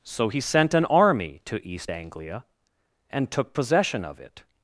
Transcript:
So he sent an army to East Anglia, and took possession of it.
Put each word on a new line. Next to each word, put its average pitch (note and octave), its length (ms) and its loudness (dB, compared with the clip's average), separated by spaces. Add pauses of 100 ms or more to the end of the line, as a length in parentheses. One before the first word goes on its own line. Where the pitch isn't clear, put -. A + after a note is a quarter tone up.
So - 260 -2
he C3+ 140 -2
sent D#3 340 2
an E3 100 4
army C3+ 640 2
to - 200 -6
East F2+ 260 -8
Anglia, E2 560 -10 (680)
and C3+ 200 -2
took - 220 -2
possession C#3+ 500 0
of D2 160 -10
it. - 240 -20 (200)